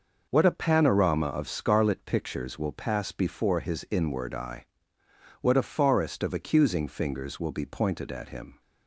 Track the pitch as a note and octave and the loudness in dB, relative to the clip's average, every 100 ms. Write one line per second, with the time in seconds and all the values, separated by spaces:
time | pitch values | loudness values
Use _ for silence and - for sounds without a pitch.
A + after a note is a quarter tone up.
0 | _ _ _ C#3+ F3 - E3 D#3+ D3+ G2+ | _ _ _ 2 2 2 2 4 6 6
1 | F2+ D#2 D2 D2+ D#2 - - G#2+ G#2+ G2 | 4 4 0 -2 -6 -6 2 4 4 0
2 | - A#2 - - B1+ - D2+ - - G#2 | -2 -4 -2 -6 -6 -4 -6 -4 -4 -2
3 | G2+ - F2+ - G#2+ F2 D#2+ D#2+ - F#2+ | -4 -2 -2 0 0 0 0 -6 -2 0
4 | D#2+ C2 B1 A#1+ B1 A#1 _ _ _ _ | 0 -2 -6 -8 -8 -12 _ _ _ _
5 | _ _ - - A#2+ B2+ - - C#3 A#2 | _ _ -20 -4 2 2 0 0 2 2
6 | D#2 - F2+ E2+ - D#3 C#3+ F2 D2 - | 0 -4 -4 -4 0 2 4 2 -4 -4
7 | D#2 C2+ C#2 - E2 D2+ C#2+ - G#2 F2+ | -4 -4 -8 -6 -6 -4 -8 -2 -2 -2
8 | D2 B1+ A1+ B1 A#1 - _ _ | -6 -8 -10 -12 -14 -18 _ _